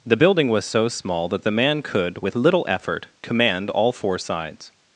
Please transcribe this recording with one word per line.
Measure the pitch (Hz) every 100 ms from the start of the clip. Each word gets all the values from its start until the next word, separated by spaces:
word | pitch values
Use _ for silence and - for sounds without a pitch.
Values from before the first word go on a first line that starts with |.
The | 117 113
building | 170 185 135
was | 107
so | - 117 113
small | - 98 85 87
that | 98
the | 110
man | 107 135 151
could, | - 107 87 85
with | 98 120
little | 139 180 -
effort, | 92 - 80 - _
command | - 117 120 90 98
all | - 117
four | - 101 90
sides. | - 87 78 78 - _ _